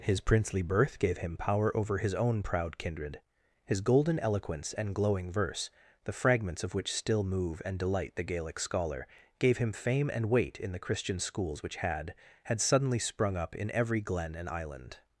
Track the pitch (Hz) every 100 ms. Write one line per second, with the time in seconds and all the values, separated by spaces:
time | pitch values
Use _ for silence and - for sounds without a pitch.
0 | - 95 - 110 104 95 87 98 139 -
1 | 95 87 90 82 - 101 107 110 104 101
2 | 104 90 120 113 98 87 85 - 90 76
3 | 73 71 _ _ _ _ - 98 107 131
4 | 151 165 110 101 - 78 - - 104 98
5 | 104 95 90 95 92 - - _ - _
6 | - - 131 123 95 80 90 98 - -
7 | - 110 95 95 87 80 95 95 92 95
8 | 76 - 87 85 80 - - 95 82 67
9 | - - - _ 127 120 117 - 123 135
10 | 143 117 110 123 80 - 95 92 - -
11 | - 92 - - 87 71 85 - 92 78
12 | 78 - - - - 113 - 135 135 120
13 | - - 104 92 82 - 104 117 117 113
14 | 101 90 82 82 87 85 80 67 62 -
15 | _ _